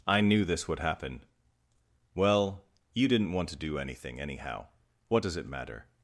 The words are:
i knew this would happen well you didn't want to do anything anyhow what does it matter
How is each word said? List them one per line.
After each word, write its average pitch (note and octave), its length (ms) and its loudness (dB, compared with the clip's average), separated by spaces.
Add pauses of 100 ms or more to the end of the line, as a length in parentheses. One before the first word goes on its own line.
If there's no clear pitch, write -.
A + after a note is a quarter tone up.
i G2+ 140 4
knew G#2 240 6
this E2+ 220 -2
would D#2+ 120 -4
happen C#2 420 -4 (920)
well G2 480 2 (300)
you B2+ 140 2
didn't G#2+ 260 2
want F2 160 -2
to - 60 -10
do D2+ 220 -4
anything C2 420 -8
anyhow C2 480 -10 (400)
what A2+ 160 2
does F2+ 140 -4
it E2 100 -6
matter B1 400 -10 (180)